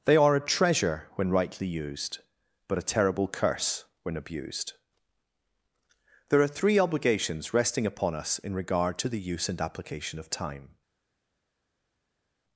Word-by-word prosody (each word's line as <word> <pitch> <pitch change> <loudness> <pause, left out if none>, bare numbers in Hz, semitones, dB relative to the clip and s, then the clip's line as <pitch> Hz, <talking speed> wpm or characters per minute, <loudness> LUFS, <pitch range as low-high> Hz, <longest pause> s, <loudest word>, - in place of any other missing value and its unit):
They 150 - +8
are 145 -1 +7
a 140 - +2
treasure 145 - +2
when 95 -2 0
rightly 95 +1 0
used, 75 -4 -5 0.5
but - - -1
a - - -3
terrible 100 -1 +2
curse - - 0 0.2
when - - -5
abused. - - -6 1.6
There 145 - +7
are 145 - +5
three 200 +8 +3
obligations 120 - +1
resting 120 -2 +2
upon - - -2
us - - -1
in 100 - -8
regard 90 -1 -1
to 130 - +1
the 115 -4 -4
use 90 -1 -3
and 95 -4 -5
application 80 0 -6
of 80 0 -12
time. 70 -7 -6
95 Hz, 140 wpm, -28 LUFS, -, 1.6 s, They